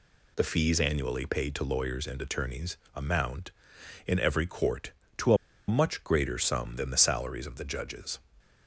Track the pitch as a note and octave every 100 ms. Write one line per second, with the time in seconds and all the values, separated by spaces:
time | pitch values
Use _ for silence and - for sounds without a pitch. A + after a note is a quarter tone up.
0 | _ _ _ - - E2+ D#2+ E2 D2 D2
1 | B1+ B1+ C2 D#2 C#2+ C#2+ C#2 C2 C2 B1+
2 | C#2 C#2 C#2 - B1+ B1+ E2+ - _ C#2+
3 | C#2+ E2+ B1 C#2 - _ - - - -
4 | - F#2 D2+ D#2 E2 - C2 A#1+ - -
5 | _ - B2 G#2+ _ _ - A#2 D#3 -
6 | - D#2+ C2 B1 - B1+ A1+ A#1+ C2+ C2
7 | - B1 B1 B1 - C#2 C#2 - B1 A#1+
8 | - - - - _ _